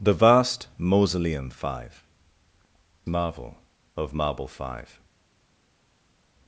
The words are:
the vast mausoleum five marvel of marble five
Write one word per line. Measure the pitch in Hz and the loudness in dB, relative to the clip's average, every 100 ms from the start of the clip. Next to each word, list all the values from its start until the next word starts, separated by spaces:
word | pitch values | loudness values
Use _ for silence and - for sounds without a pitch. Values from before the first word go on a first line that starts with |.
the | 101 | 2
vast | 85 113 123 123 - - - | 6 6 6 4 -6 -14 -4
mausoleum | 87 98 98 87 85 73 65 | 2 2 2 0 -2 -4 -8
five | - 71 64 58 - _ _ _ _ _ _ _ _ _ _ - | -8 -8 -8 -12 -20 _ _ _ _ _ _ _ _ _ _ -4
marvel | 87 85 - 58 - _ _ _ - | -2 -2 -6 -16 -18 _ _ _ -8
of | 76 | -6
marble | 73 73 69 67 | -2 -4 -4 -10
five | - 65 60 - - _ _ _ _ _ _ _ _ _ _ _ _ _ _ | -10 -12 -12 -16 -20 _ _ _ _ _ _ _ _ _ _ _ _ _ _